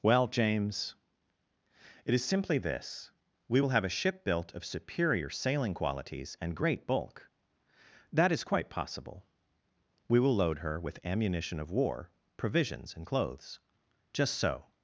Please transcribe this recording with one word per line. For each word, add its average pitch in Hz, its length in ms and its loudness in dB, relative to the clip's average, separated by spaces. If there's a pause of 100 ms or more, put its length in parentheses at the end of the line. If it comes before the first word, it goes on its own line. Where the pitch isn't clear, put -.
"Well, 123 240 6
James?" 107 680 0 (1080)
"It 120 80 0
is 123 120 0
simply 190 320 2
this: - 540 -4 (360)
we 127 140 4
will 143 100 4
have 120 140 4
a 95 60 -2
ship 185 340 -2
built 87 320 0
of - 100 -8
superior 117 640 -2
sailing 127 440 -2
qualities 69 680 -4
and 85 140 -4
great 156 320 0
bulk." 104 420 -4 (840)
"That 175 180 4
is 160 140 0
quite - 260 -2
possible." - 560 -8 (840)
"We 120 120 6
will 127 160 4
load 82 240 4
her 80 200 -4
with 78 260 -8
ammunition 90 540 0
of 78 120 -6
war, 87 400 -2 (260)
provisions, 113 580 -2
and 85 120 -10
clothes." 85 540 -4 (540)
"Just - 220 0
so." 69 300 -2 (180)